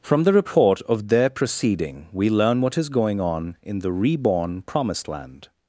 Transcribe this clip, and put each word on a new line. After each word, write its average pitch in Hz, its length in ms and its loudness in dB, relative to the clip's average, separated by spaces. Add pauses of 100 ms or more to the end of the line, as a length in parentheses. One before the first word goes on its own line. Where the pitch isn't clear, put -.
From 147 220 2
the 196 100 4
report 147 560 4
of 107 180 -2
their 117 220 4
proceeding 82 800 -4
we 98 200 0
learn 110 320 2
what 127 160 -2
is 156 100 -4
going 110 320 0
on 85 420 -4
in 101 180 -6
the 90 120 -4
reborn 95 720 0
Promised 120 460 -4
Land. 71 420 -12 (200)